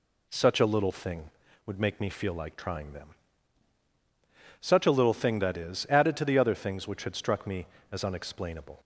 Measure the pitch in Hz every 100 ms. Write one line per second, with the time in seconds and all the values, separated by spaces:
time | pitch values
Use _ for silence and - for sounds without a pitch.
0 | _ _ _ - 127 - 110 107 98 -
1 | 95 85 76 _ _ _ - 95 104 -
2 | 101 - 101 85 78 - - 82 73 71
3 | 76 _ _ _ _ _ _ _ _ _
4 | _ _ _ _ - - - 185 170 135
5 | 120 107 123 110 95 85 85 95 - 143
6 | 160 147 147 135 117 95 104 95 104 98
7 | 95 - - 104 101 95 85 - _ 98
8 | 101 90 - - 90 80 71 71